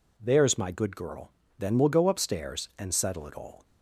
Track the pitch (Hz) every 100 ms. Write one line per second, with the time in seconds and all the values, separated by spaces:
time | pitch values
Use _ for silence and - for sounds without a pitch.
0 | _ _ 110 143 135 - 92 90 107 92
1 | 85 73 - _ _ _ 95 117 147 160
2 | 180 190 - 87 69 67 - - 98 85
3 | 98 90 71 - - - _ _